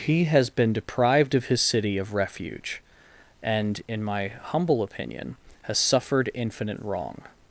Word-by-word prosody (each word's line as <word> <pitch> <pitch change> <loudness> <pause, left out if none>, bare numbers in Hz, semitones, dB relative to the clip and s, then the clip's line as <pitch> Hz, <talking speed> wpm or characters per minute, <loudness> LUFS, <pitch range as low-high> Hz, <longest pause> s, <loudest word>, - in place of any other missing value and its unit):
He 160 +3 +4
has 140 -6 +4
been 120 -4 +2
deprived 130 +5 +3
of 130 -2 +2
his 125 -3 +2
city 110 -4 +2
of 95 +2 -5
refuge, 100 -2 -5 0.6
and, 105 -2 -1
in 110 -2 -5
my 100 -2 -3
humble 160 +1 +1
opinion, 100 - -8 0.3
has - - 0
suffered 130 0 +3
infinite 110 -3 -5
wrong!" 100 -4 -7
115 Hz, 145 wpm, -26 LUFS, 105-130 Hz, 0.6 s, He